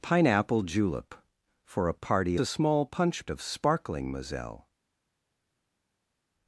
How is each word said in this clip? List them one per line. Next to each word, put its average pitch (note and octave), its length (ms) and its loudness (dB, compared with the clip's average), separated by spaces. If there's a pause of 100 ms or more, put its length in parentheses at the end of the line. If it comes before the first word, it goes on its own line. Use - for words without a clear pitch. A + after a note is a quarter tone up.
PINEAPPLE A#2 600 4
JULEP E2+ 500 -2 (500)
(for F#2 240 -2
a E2 60 0
party F#2 460 0
a C3+ 60 2
small D3+ 460 0
punch - 420 -2
of D#2 120 -8
Sparkling D#2+ 680 -2
Moselle. C2 560 -10 (1800)